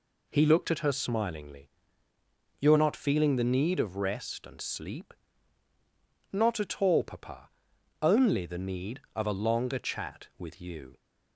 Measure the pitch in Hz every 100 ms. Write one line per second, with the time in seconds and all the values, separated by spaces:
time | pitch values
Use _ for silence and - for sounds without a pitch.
0 | _ _ _ 147 151 160 - 160 151 135
1 | - 117 95 80 73 69 69 _ _ _
2 | _ _ _ _ _ _ 147 151 151 -
3 | - 147 151 131 120 127 160 175 107 92
4 | 98 113 - - 67 67 - - 87 135
5 | - - _ _ _ _ _ _ _ _
6 | _ _ _ 190 226 226 208 - 190 160
7 | - - - 65 67 _ _ _ _ _
8 | 156 226 254 113 87 87 95 92 95 131
9 | _ - 104 98 113 117 123 131 - -
10 | 85 - - _ 85 - 87 82 65 67
11 | _ _ _